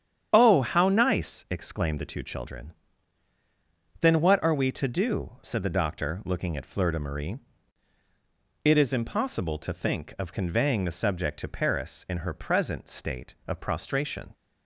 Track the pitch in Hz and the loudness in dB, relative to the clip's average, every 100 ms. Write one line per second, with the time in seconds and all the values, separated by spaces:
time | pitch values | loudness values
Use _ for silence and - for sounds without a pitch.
0 | _ _ _ 214 240 165 120 170 190 202 | _ _ _ 8 8 6 4 2 4 4
1 | 262 143 82 - - 87 - - 82 76 | 2 0 0 -4 -4 -6 -6 -2 0 0
2 | - - 65 - 62 60 69 - _ _ | -4 -6 -6 -8 -8 -10 -12 -16 _ _
3 | _ _ _ _ _ _ _ _ _ - | _ _ _ _ _ _ _ _ _ 2
4 | 165 160 170 196 165 147 131 - 131 139 | 4 6 4 4 2 2 0 0 -2 0
5 | 247 120 67 - - 113 92 90 78 - | 0 -2 -4 -10 -4 -2 0 0 0 -2
6 | 73 90 - 90 90 73 - - 90 80 | -4 -4 -2 -2 -2 -4 -4 0 2 2
7 | 71 71 76 120 _ _ _ _ _ _ | -2 -4 -4 -6 _ _ _ _ _ _
8 | _ _ _ _ _ _ 147 151 131 127 | _ _ _ _ _ _ 2 4 4 0
9 | 117 202 233 - 85 78 - 85 - 104 | -2 -4 -2 -2 -2 -2 -4 -4 -2 -2
10 | - - 92 - 90 95 143 117 90 - | -6 -8 -6 -2 -2 0 0 0 0 0
11 | 107 90 80 - - - 156 78 67 - | -2 0 -4 -4 -10 -4 -2 -2 -4 -8
12 | - 87 78 - - 185 151 78 - - | -4 -4 -4 -6 0 0 0 -6 -6 -6
13 | - 64 - - - 87 - 80 - 139 | -4 -6 -10 -16 -8 -6 -4 -4 -2 -4
14 | 147 - - - _ _ | -4 -8 -12 -18 _ _